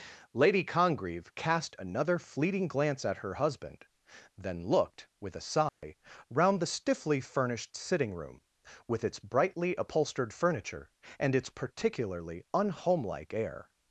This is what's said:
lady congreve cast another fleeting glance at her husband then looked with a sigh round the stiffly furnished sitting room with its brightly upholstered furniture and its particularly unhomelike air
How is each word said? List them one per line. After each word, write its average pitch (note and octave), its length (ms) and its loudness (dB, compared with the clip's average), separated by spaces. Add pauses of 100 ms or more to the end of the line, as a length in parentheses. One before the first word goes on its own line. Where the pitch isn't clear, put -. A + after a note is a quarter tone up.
(320)
lady F3+ 300 6
congreve G2 720 0
cast E3 420 0
another C3 400 0
fleeting F#3 500 -2
glance D3 380 0
at G2 140 -2
her F#2+ 160 -6
husband A#2+ 500 -4 (500)
then F2+ 300 -6
looked A2 420 0 (120)
with F#2+ 160 -10
a - 120 -10
sigh - 480 0 (320)
round F3+ 320 4
the E3+ 60 2
stiffly D#3 560 0
furnished B2 540 -2
sitting C3 400 0
room C#2 260 -10 (460)
with A#2 160 0
its G#2 160 -2
brightly E3+ 560 0
upholstered - 580 0
furniture A#2+ 580 -2 (280)
and C3+ 160 2
its - 160 0
particularly F2+ 1000 -4
unhomelike D#3 800 0
air F#2+ 420 -4 (160)